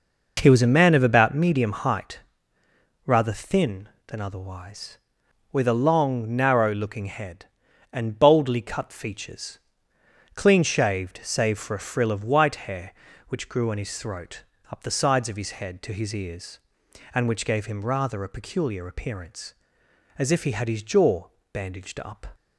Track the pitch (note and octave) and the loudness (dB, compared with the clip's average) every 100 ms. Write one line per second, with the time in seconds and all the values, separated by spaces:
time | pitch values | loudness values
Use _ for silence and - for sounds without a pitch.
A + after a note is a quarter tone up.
0 | _ _ _ - D3 B2+ A#2+ C#3+ F3+ D3+ | _ _ _ 4 8 8 6 6 6 6
1 | B2+ A#2 A2 C#3 F3 C#3 A2 G2+ C3+ G2 | 6 6 6 4 2 2 0 -2 -2 -2
2 | - - _ _ _ _ _ _ _ _ | -6 -20 _ _ _ _ _ _ _ _
3 | - A#2 A2+ G#2 - G3 C#3+ F#2+ G#2 _ | 2 2 2 -6 -2 0 0 -4 -14 _
4 | - A2 G2 G2 F#2 F#2 F2+ G#2 - - | -14 -8 -8 -8 -12 -12 -16 -16 -18 -20
5 | _ _ _ _ _ C#3+ A#2+ A#2 D3 E3 | _ _ _ _ _ 0 2 2 4 4
6 | C#3+ B2 A2 A#2+ C3+ B2+ A2 G#2 G#2 A#2 | 2 -2 -2 0 4 4 4 0 -6 -8
7 | G2 - G2 E2+ - _ _ _ _ C3 | -10 -10 -14 -14 -20 _ _ _ _ -6
8 | A2+ G#2+ D3 D#3+ C3 A#2+ G#2+ - - - | -6 6 8 8 4 -4 -4 -8 -8 -10
9 | A#2 G2 - - - - _ _ _ _ | -10 -10 -14 -14 -16 -16 _ _ _ _
10 | _ _ _ - G3+ F#3+ D#3 - A2+ F#2+ | _ _ _ 2 4 6 4 2 2 0
11 | F#2 - - - A2 G#2+ - G2+ - - | -6 -12 -6 0 0 -2 -6 -8 -6 -2
12 | A2+ G2+ G#2+ C#3+ D3+ - - F#2 F#2 _ | -2 -2 0 2 2 0 -10 -10 -12 _
13 | - - - - - B2+ A#2 G#2 G2+ - | -20 -20 -12 -10 -6 -2 -2 -4 -8 -10
14 | A2+ F#2 E2+ - _ _ _ - A#2+ - | -10 -10 -12 -18 _ _ _ -12 -8 -2
15 | C#3+ C3 A#2 G2+ G2 - G2 F#2 - G#2 | 2 2 0 -8 -10 -10 -12 -12 -10 -8
16 | G#2+ G#2 F#2 E2+ - - _ _ _ - | -6 -6 -8 -10 -16 -20 _ _ _ -20
17 | - B2+ A#2+ A2 - A2 G#2 G#2 G#2+ C3+ | -6 -2 -2 -2 -2 -4 -4 -8 -4 -4
18 | C3+ G2+ G2 - - F#3 D3 G2 F2+ - | -4 -6 -10 -12 -8 -4 -4 -6 -10 -10
19 | C3+ G2+ E2+ - - _ _ _ _ _ | -8 -10 -12 -16 -18 _ _ _ _ _
20 | _ - C3+ E3+ C#3+ G#2+ A#2 A2 G#2 G3+ | _ -6 -2 0 -2 -4 -4 -4 0 4
21 | D#3 F2 - _ _ G#2 F#2+ F#2 - - | 4 2 -6 _ _ -10 -10 -12 -14 -14
22 | - - - - _ | -14 -14 -18 -20 _